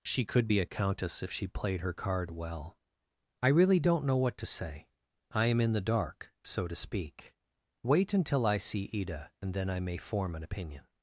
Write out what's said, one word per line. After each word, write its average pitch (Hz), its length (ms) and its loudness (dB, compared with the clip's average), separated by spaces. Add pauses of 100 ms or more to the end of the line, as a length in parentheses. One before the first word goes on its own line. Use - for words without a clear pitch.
"She - 220 -2
could 117 240 2
be 107 140 4
a 90 60 2
countess 98 580 -2
if 92 80 -8
she - 160 -4
played 92 340 -2
her 90 120 -2
card 92 380 -2
well. 82 460 -6 (640)
I 127 80 4
really 180 300 6
don't 156 260 2
know 135 120 2
what 127 220 2
to - 80 -6
say; 80 420 -6 (420)
I 113 160 2
am 120 140 4
in 117 120 4
the 107 80 2
dark, 101 520 -2 (100)
so - 240 -2
to 85 80 -6
speak. - 600 -6 (480)
Wait 160 300 2
until 143 320 2
I 104 120 4
see 101 360 -2
Ida 85 380 -6 (100)
and 95 120 -4
then 95 160 -2
I 92 100 -2
may 90 180 -2
form 92 380 -4
an 80 80 -6
opinion." 80 440 -8 (180)